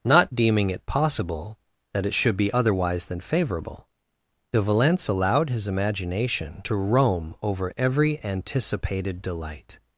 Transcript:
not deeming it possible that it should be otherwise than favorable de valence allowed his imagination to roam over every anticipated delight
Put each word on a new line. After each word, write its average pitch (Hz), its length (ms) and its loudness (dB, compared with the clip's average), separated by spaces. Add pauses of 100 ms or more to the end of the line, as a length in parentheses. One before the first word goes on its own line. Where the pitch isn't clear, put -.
not 147 320 4
deeming 110 340 4
it 92 160 -6
possible 104 720 -2 (360)
that 98 120 -2
it 101 80 0
should 110 220 2
be 101 160 2
otherwise 92 560 0
than 87 140 -6
favorable 110 680 -4 (640)
de 110 80 4
valence 113 460 4
allowed 104 420 2
his 113 180 -2
imagination 95 960 -2
to - 120 -2
roam 98 680 2
over 92 340 -2
every 147 480 0
anticipated 95 960 -2
delight 80 580 -8 (180)